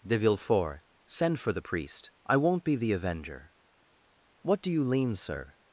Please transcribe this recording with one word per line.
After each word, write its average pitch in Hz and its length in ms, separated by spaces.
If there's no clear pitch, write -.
de 110 120
Villefort, 98 640
send 165 340
for - 140
the 82 80
priest; - 520
I 135 120
won't 170 280
be 151 100
the 113 180
avenger." 82 600
"What 196 200
do 185 100
you 156 120
lean, 127 320
sir?" 69 440